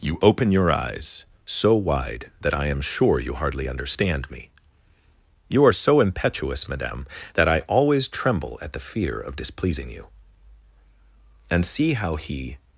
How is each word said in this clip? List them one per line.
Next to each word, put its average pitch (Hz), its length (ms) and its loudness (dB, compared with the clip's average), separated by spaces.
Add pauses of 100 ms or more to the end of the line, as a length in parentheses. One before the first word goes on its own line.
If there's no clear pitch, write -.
You 73 200 -2
open 107 280 2
your 95 200 2
eyes - 540 -6 (200)
so - 300 2
wide 67 560 -4 (100)
that 71 140 0
I 71 100 -2
am 71 160 -2
sure 80 380 2
you 64 160 -6
hardly 67 340 -4
understand 67 600 -2
me." - 180 -16 (960)
"You 135 160 4
are 123 200 8
so 147 160 6
impetuous, 78 680 0
Madame, 65 380 -6 (280)
that 80 160 4
I 80 180 4
always 139 400 2
tremble 69 540 -2
at 76 120 -10
the 67 120 -8
fear 69 340 -4
of 69 160 -10
displeasing 69 560 -4
you." - 160 -14 (1400)
"And 87 140 4
see 156 300 2
how 92 200 -2
he 65 440 -8 (180)